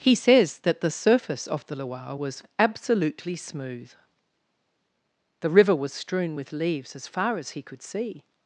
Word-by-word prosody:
He 255 -2 +7
says 240 - +6
that 170 -3 0
the 170 - +1
surface 165 - +2
of 155 -2 -6
the 150 - -8
Loire 130 0 -9
was 140 -1 -7 0.2
"absolutely 210 -6 +1
smooth." 130 -7 -11 1.5
The 165 - -1
river 200 +1 +8
was 140 -2 -4
strewn 175 -4 -4
with 140 0 -10
leaves 150 -3 -4
as 135 - -11
far 225 +5 -2
as - - -10
he 145 - -9
could 130 0 -17
see. 205 - -7
160 Hz, 165 wpm, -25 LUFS, 140-205 Hz, 1.5 s, river